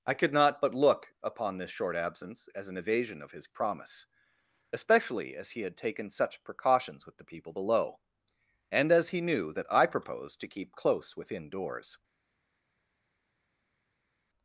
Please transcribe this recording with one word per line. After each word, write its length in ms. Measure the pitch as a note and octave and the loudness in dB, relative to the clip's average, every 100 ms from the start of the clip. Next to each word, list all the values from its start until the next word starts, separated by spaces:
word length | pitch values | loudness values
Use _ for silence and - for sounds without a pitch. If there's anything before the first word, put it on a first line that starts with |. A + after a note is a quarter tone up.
I 100 | - | -2
could 180 | C#3 D#3+ | 2 2
not 280 | D3 D3 - | 6 4 4
but 120 | C3+ | 0
look 400 | B2 C#3+ - - _ | 6 6 6 -2 _
upon 360 | - - G#2+ F#2 | -8 -4 -4 -4
this 120 | F2+ | -8
short 260 | - F#2+ | -4 -2
absence 520 | E2+ E2+ E2+ F2+ - - | 0 -2 -6 -12 -12 -12
as 120 | G2 G2 | -12 -8
an 100 | F#2 | -6
evasion 440 | E2+ A2+ A#2 E2 | 0 0 0 -8
of 120 | C#2+ | -14
his 140 | - - | -16 -18
promise; 600 | - A2 D#2+ A1+ - - _ _ _ _ _ _ | -4 -4 -4 -8 -8 -10 _ _ _ _ _ _
especially 600 | - - A3+ - A2 C2+ | -8 4 4 4 -6 -6
as 160 | C2+ G2 | -8 -8
he 100 | A#2+ | -6
had 160 | F#2+ F2 | -6 -4
taken 320 | A#2 G#2+ G#2 | -6 -4 -8
such 340 | - B2+ - | -2 -2 -2
precautions 640 | - - C3 B2+ - C#2+ | -16 -2 4 4 2 -12
with 120 | - _ | -20 _
the 60 | |
people 300 | - E2 E2 | -16 -14 -10
below; 480 | E2+ F#2+ A2+ C#2+ - _ _ _ _ _ _ _ | -4 2 2 2 -6 _ _ _ _ _ _ _
and 220 | G#2+ D3+ | 0 6
as 160 | E3+ E3 | 4 4
he 100 | F3+ | -2
knew 320 | E3+ C3+ D#2 | 0 0 0
that 180 | D#2 - | -6 2
I 180 | A2+ E3+ | 4 4
proposed 520 | - - B1 C#2+ - | 2 -6 -10 -10 -12
to 80 | - | -10
keep 240 | G2+ F2+ | -10 -12
close 460 | - D3+ G2 - - | -2 0 0 -2 -10
within 320 | D#2 G2+ D2+ | -10 -10 -8
doors. 480 | F#2+ E2+ A#1+ - - _ _ _ _ _ _ _ _ _ _ _ _ _ _ _ _ _ _ _ _ _ _ _ _ | -8 -6 -8 -12 -18 _ _ _ _ _ _ _ _ _ _ _ _ _ _ _ _ _ _ _ _ _ _ _ _